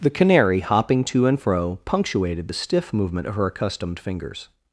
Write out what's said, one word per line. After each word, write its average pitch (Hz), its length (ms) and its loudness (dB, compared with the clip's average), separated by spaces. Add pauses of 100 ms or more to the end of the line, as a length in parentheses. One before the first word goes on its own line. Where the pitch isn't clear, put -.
The 143 80 2
canary 143 520 4
hopping 120 420 2
to 123 220 2
and 135 120 4
fro 90 500 -2
punctuated 90 640 -2
the 85 60 -10
stiff - 400 -4
movement 90 360 -2
of 101 80 -6
her 104 100 0
accustomed 90 540 -6
fingers. 87 480 -10 (240)